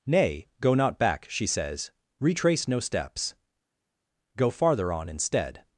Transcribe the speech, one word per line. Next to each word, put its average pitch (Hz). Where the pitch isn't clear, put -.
"Nay, 127
go 127
not 135
back," 90
she -
says; 73
"Retrace 170
no 127
steps. -
Go 123
farther 117
on 82
instead." 78